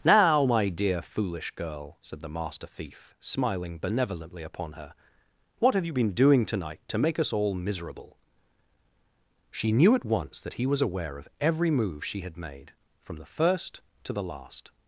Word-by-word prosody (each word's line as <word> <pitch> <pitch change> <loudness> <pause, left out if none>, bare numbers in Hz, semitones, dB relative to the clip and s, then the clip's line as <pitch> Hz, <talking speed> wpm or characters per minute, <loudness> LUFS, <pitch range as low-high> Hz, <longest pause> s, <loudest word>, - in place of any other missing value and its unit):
"Now, 165 -9 +7
my 115 -5 +3
dear, 95 -1 0
foolish 85 -4 -4
girl," 75 -3 -9
said 75 - -9
the 80 - -8
master 80 0 -6
thief, - - -14
smiling 90 -3 -1
benevolently 90 -5 -3
upon 80 0 -8
her, 75 -2 -13 0.7
"what 255 0 +5
have 190 -3 +1
you 165 - -4
been 115 -7 +1
doing 135 +2 +7
tonight 85 -9 -4
to - - -2
make 160 +1 +1
us 160 - +2
all 105 -1 +1
miserable?" 90 -2 -6 1.3
She 110 0 -1
knew 175 - +8
at 255 - -1
once 110 -3 -2
that - - -8
he 125 - -2
was 140 +1 +2
aware 90 - -2
of 70 - -13
every 165 +2 +2
move 105 - -1
she 100 - -3
had 90 -2 -10
made, 70 -5 -12 0.3
from - - -10
the 80 - -14
first 185 - 0 0.2
to - - -3
the - - -3
last. - - -10
100 Hz, 175 wpm, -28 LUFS, -, 1.3 s, knew